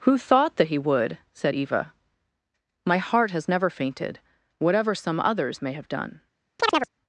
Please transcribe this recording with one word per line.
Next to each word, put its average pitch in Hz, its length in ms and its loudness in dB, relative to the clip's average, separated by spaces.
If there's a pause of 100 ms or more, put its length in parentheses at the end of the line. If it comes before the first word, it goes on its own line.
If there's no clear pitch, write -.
"Who 269 160 4
thought 269 380 2
that 160 140 2
he 151 80 -2
would?" 139 400 0 (160)
said - 220 -2
Eva. 135 400 -4 (920)
"My 175 140 2
heart 226 320 2
has 165 160 -4
never 180 220 2
fainted, - 500 -6 (380)
whatever 208 360 2
some 165 260 -4
others 160 420 -2
may 135 120 -6
have 147 140 -12
done." - 340 -8 (880)